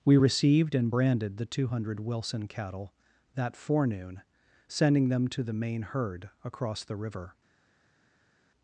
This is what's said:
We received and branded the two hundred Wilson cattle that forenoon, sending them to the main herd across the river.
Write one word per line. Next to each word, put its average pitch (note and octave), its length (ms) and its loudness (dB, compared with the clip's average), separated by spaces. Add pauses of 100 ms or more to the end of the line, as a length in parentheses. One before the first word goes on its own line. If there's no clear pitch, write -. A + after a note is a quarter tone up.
We C#3+ 140 8
received D3 580 4
and A#2+ 160 2
branded A2+ 500 0
the A2+ 100 -6
two C3+ 200 -4
hundred A2 360 -4
Wilson A2 480 -6
cattle G2 440 -10 (440)
that B2 180 -4
forenoon, G2+ 680 -2 (440)
sending C#3+ 400 4
them B2+ 220 2
to C3 140 -6
the A2+ 100 -4
main A2+ 300 -4
herd G2+ 480 -6 (120)
across A2 400 -8
the G#2+ 140 -8
river. G2+ 380 -10 (1300)